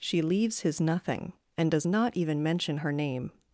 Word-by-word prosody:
She 175 - +1
leaves 210 +8 +1
his 165 -3 0
nothing; 175 +3 -1 0.2
and 165 -1 +3
does 160 -1 +2
not 220 +7 +2
even 155 -4 0
mention 160 -1 0
her 150 0 -2
name. 140 -4 -3
165 Hz, 185 wpm, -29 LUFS, 155-185 Hz, 0.2 s, and